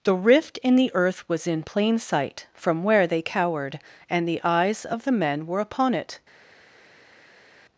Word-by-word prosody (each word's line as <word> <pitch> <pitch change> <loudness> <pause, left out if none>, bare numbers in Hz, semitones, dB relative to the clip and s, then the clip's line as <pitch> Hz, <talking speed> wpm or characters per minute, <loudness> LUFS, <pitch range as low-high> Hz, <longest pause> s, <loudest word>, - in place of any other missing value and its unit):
The 200 -2 +3
rift 245 - +4
in 255 0 +5
the 255 -1 +4
earth 180 -1 0
was 165 -1 -3
in 165 -2 -2
plain 210 +7 0
sight 155 - -4
from 170 -1 -2
where 210 -3 +5
they 165 -1 -1
cowered, 160 -5 -3 0.3
and 175 -1 -1
the 165 -2 -2
eyes 175 +5 +1
of 230 0 -6
the 270 - -1
men 155 - -1
were 180 +4 -3
upon 260 +4 0
it. - - -6
180 Hz, 170 wpm, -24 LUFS, 165-220 Hz, 0.3 s, in